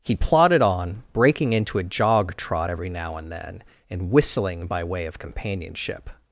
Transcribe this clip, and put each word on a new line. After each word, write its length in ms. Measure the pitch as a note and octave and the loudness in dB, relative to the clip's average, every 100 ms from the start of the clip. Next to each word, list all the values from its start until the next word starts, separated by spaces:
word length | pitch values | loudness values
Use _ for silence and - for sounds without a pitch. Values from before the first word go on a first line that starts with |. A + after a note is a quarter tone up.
He 120 | - | -2
plodded 460 | A#2+ - D#3+ F3 E3+ | 0 4 6 6 6
on, 420 | A2 F2+ F2 G#2 - | 4 2 -4 -8 -6
breaking 400 | A2+ B2+ D3+ C#3 | 4 4 4 2
into 240 | A2+ G#2 G#2 | 2 2 -2
a 60 | |
jog 520 | F#2 - A2 A2+ F2+ | -2 0 4 4 2
trot 360 | F2+ - E2+ F2 | -6 -4 -2 -2
every 200 | E2+ F2+ | -4 -6
now 280 | E2+ E2+ D#2+ | -6 -8 -8
and 140 | D#2+ | -10
then, 320 | E2 E2 - - _ _ | -12 -12 -14 -20 _ _
and 200 | F#2+ F2+ | -6 2
whistling 560 | C3+ - - F#2+ E2+ E2+ | 4 4 2 -2 -6 -6
by 180 | F2+ | -6
way 220 | E2+ F2+ E2 | -4 -6 -8
of 120 | - | -10
companionship. 920 | - - G#2+ G2 E2+ E2+ - G2+ - - _ | -12 -10 -6 -8 -8 -10 -8 -10 -14 -18 _